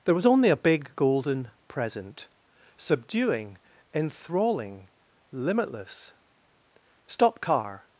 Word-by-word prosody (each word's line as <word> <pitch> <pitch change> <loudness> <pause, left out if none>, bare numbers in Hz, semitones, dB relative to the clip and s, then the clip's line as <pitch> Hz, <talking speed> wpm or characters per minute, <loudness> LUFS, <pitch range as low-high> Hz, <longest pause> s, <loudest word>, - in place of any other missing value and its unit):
There 175 - +5
was 180 - -1
only 250 -1 +7
a - - +5
big 160 -4 +2
golden 135 -2 0 0.2
Present, 110 -7 -8 0.5
subduing, 115 - -2 0.4
enthralling, 155 - -3 0.4
limitless! 205 - -4 1.0
"Stop 235 -1 +2
car!" 110 - -2
145 Hz, 90 wpm, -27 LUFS, -, 1.0 s, only